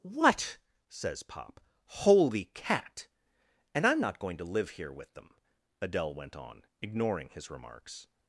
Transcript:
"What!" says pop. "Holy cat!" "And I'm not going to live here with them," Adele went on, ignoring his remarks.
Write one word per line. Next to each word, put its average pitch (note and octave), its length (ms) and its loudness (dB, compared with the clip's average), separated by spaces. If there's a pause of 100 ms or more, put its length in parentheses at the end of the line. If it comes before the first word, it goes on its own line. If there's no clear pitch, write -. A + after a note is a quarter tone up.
"What!" C4 540 2 (320)
says - 340 -6
pop. - 360 -14 (260)
"Holy C#3+ 680 6
cat!" - 540 -4 (680)
"And D3+ 120 2
I'm D4 160 4
not G2+ 200 -2
going F2+ 180 -6
to F2 60 -8
live F#2 280 -2
here D2+ 200 -10
with C2+ 220 -14
them," - 180 -18 (500)
Adele F2 320 -2
went C#2+ 220 -10
on, A#1 280 -12 (180)
ignoring G#2+ 480 -2
his - 200 -14
remarks. A#1+ 580 -14 (220)